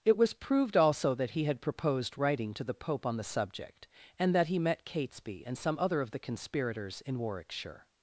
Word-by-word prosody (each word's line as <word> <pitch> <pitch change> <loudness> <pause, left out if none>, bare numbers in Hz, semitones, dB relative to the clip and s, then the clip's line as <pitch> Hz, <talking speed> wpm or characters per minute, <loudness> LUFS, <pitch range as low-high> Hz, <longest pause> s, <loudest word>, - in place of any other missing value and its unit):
It 220 -1 +7
was 230 -1 +5
proved 275 -5 +1
also 150 -5 +6
that 130 -1 -2
he 160 -2 0
had 145 -5 0
proposed 140 -6 -1
writing 140 -7 +1
to - - -5
the 125 - -4
pope 145 -2 -4
on 120 -2 -1
the 110 - -4
subject, 95 - -5 0.3
and 180 0 +3
that 170 -2 +5
he 185 +2 0
met 165 -1 +1
Catesby 125 - -6
and 125 - -5
some 155 +4 -1
other 175 -4 +2
of 130 - -4
the - - -7
conspirators 115 - -4
in 130 -3 -5
Warwickshire. 105 -7 -7
140 Hz, 210 wpm, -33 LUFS, 120-165 Hz, 0.3 s, It